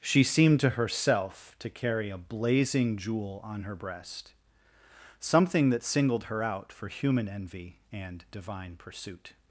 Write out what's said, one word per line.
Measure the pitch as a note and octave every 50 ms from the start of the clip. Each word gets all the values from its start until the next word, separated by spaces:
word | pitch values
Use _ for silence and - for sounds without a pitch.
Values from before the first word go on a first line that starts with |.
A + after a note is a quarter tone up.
She | - - - C#3+ B2+
seemed | - - - D#3+ D#3+ D3+ C3+
to | C#3+ B2+
herself | - A#2+ A#2 G#2+ - - - C#3+ B2 G2+ F#2+ F#2+ - - - - - _
to | - A2+
carry | - - - A#2+ A2+ A2 G#2+ G2+
a | G2
blazing | F2+ F2 - A2+ G#2+ A2+ A#2+ B2+ C3+ C#3 B2+ - C3+ B2 A#2 A2
jewel | G2 F2+ A2 A2+ A2 G#2 G2 F#2+ G2+ -
on | A2 G#2+ G#2 F#2+
her | G2+ G2+
breast | E2+ F#2+ F#2+ F2+ F2 - - - - - - _ _ _ _ _ _ _ _ _ _ _ _ - - - - - _
something | - - - D#3+ F#3 F3+ - E3+ C#3+ C3
that | A#2+ A#2+ -
singled | - - D3 C#3 C3+ A#2+ A2 -
her | - A2+ A2 A2
out | A2 G2+ G2 - - -
for | - -
human | G2 - - - C#3 C3 B2 A2 G2
envy | G2+ G2+ F#2+ F2 - F#2 F2 F2+ - _ _ _ -
and | G2+ F#2+ F#2 F2+ F2 - _
divine | - G#2 F2+ G#2+ G2+ F#2+ F#2 F#2 E2+
pursuit. | E2+ - - - - - G2+ F2+ E2+ _ - _ _ _ _